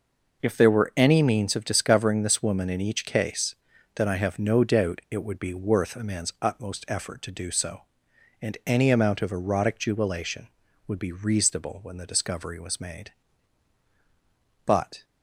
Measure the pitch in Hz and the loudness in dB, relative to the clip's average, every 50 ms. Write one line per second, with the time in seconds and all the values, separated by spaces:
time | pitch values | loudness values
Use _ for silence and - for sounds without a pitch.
0 | _ _ _ _ _ _ _ _ - 117 - - 120 113 107 107 - - _ 131 | _ _ _ _ _ _ _ _ -4 -4 4 6 6 8 8 6 2 2 _ 4
1 | 127 139 160 160 151 131 110 107 101 98 - 110 110 - - - - - 113 107 | 6 6 6 6 6 4 4 2 2 0 -2 -4 -4 -2 -2 -2 4 6 4 6
2 | 113 110 107 107 104 104 - - - 107 98 95 92 92 90 92 98 104 110 - | 6 2 0 2 0 0 0 0 0 0 0 0 -2 -2 -2 -2 -4 -4 -4 -6
3 | - - - 113 92 85 - - - - - _ _ _ _ _ _ _ _ - | -8 -2 0 0 0 0 -4 -6 -6 -8 -8 _ _ _ _ _ _ _ _ -2
4 | 110 101 95 92 101 95 - - 104 104 113 123 120 110 127 113 95 85 87 - | -2 0 0 0 -2 -2 -2 -2 0 2 4 4 4 4 4 2 2 0 -4 -8
5 | _ _ 110 104 - 104 95 - - 92 90 92 92 101 110 98 82 - - 127 | _ _ -8 -8 -6 -8 -8 -8 -8 -8 -8 -6 0 2 2 2 2 0 -6 -10
6 | 113 104 95 85 85 - - _ 113 110 - _ 117 98 95 - - - 107 98 | -8 -6 -6 -6 -8 -10 -8 _ -4 -4 -4 _ -10 -10 -10 -10 -8 -6 -6 -6
7 | - - - - - - 92 - 92 87 - - - 87 92 - _ _ _ _ | -6 -10 -12 -12 -12 -12 -10 -8 -8 -4 -4 -4 -4 -4 -8 -12 _ _ _ _
8 | _ _ _ _ _ _ _ _ - 110 101 - _ - 120 123 135 135 127 117 | _ _ _ _ _ _ _ _ -8 -8 -8 -8 _ 0 2 4 6 6 6 6
9 | 110 107 101 - 107 90 101 90 90 98 101 98 104 113 - _ - 113 104 107 | 4 4 2 0 -4 -4 -4 -6 -2 0 0 2 2 0 -2 _ -4 -4 -2 0
10 | 107 95 90 85 85 - - - 117 - _ _ _ _ _ _ _ - 107 90 | -2 -2 -2 -6 -6 -8 -10 -10 -14 -20 _ _ _ _ _ _ _ -8 -6 -6
11 | 104 90 87 95 101 107 107 107 104 - - 85 76 78 - 92 98 87 90 90 | -6 -8 -8 -4 -2 0 2 2 2 2 0 -2 -8 -8 -12 -12 -16 -14 -12 -12
12 | 87 - - - - - 92 85 - 90 85 82 85 87 - - 90 90 82 82 | -12 -4 -4 -4 -2 -2 -6 -6 -6 -10 -10 -10 -10 -10 -10 -8 -8 -12 -12 -14
13 | 95 - _ _ _ _ _ _ _ _ _ _ _ _ _ _ _ _ _ _ | -16 -18 _ _ _ _ _ _ _ _ _ _ _ _ _ _ _ _ _ _
14 | _ _ _ _ _ _ _ _ _ _ _ _ _ - 107 87 - _ - - | _ _ _ _ _ _ _ _ _ _ _ _ _ 2 2 2 2 _ -16 -20
15 | _ _ _ _ | _ _ _ _